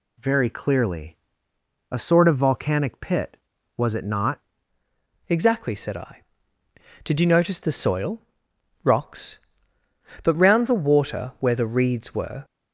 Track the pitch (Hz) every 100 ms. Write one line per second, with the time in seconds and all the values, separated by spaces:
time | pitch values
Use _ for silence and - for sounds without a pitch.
0 | _ _ 135 139 123 - - 135 110 85
1 | 78 _ _ _ _ _ _ _ _ 123
2 | - 170 170 139 135 131 - 151 139 _
3 | - 170 82 _ _ _ _ - 120 107
4 | 87 104 110 143 _ _ _ _ _ _
5 | _ _ _ 170 214 226 - 104 - 92
6 | - - _ _ _ _ _ _ _ -
7 | - 151 175 170 175 185 165 - 113 92
8 | 110 226 _ _ _ _ _ _ 143 117
9 | - - - - _ _ _ _ _ _
10 | _ - - 156 185 220 240 233 143 147
11 | 135 87 123 - 127 120 113 120 127 120
12 | - 107 82 135 - _ _